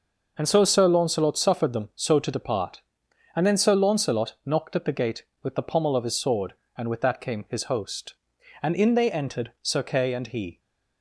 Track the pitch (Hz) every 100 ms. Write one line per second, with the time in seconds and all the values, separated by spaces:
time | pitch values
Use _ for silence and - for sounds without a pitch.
0 | _ _ _ - 151 202 190 - 185 175
1 | 165 - 151 - - 180 151 117 107 -
2 | - 151 143 123 - 110 90 - _ _
3 | _ _ _ - 185 202 - 196 196 214
4 | - 110 110 - - 156 - 170 - 139
5 | 120 110 _ _ 135 135 - 165 156 131
6 | 117 - 139 110 92 - _ - 117 117
7 | 131 - - 110 - 120 - 123 95 -
8 | - _ _ _ - - 151 170 214 240
9 | 233 170 139 - 117 _ - 143 - 139
10 | 127 123 123 120 92 - _ _ _ _